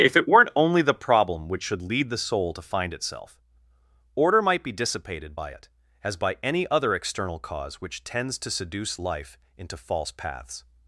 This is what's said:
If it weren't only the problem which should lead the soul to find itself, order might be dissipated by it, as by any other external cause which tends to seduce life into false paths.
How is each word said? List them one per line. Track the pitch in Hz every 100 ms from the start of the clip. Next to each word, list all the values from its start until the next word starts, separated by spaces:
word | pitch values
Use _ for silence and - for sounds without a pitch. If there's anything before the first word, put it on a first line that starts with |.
If | 135
it | 165 156
weren't | 214 240
only | - 165 175
the | 143
problem | 135 - 113 98 85 80
which | 92
should | - 95
lead | 90 123 131
the | 113
soul | - 110 87
to | 80
find | - 98 90
itself, | 78 - 60 - _ _ _ _ _ _ _ _
order | - 160 220
might | 196 180
be | 135
dissipated | 98 120 95 101 82 76
by | 76 76
it, | 65 - _ _ _
as | 104 95
by | 98 -
any | 127 170 185
other | 156 127
external | 92 - - 95 82
cause | - 76 71 -
which | 87 -
tends | - 120 131 127
to | 120
seduce | - 87 101 107 -
life | 87 78 73 - _ -
into | 87 -
false | - 87 73
paths. | - 80 64 64 - _ _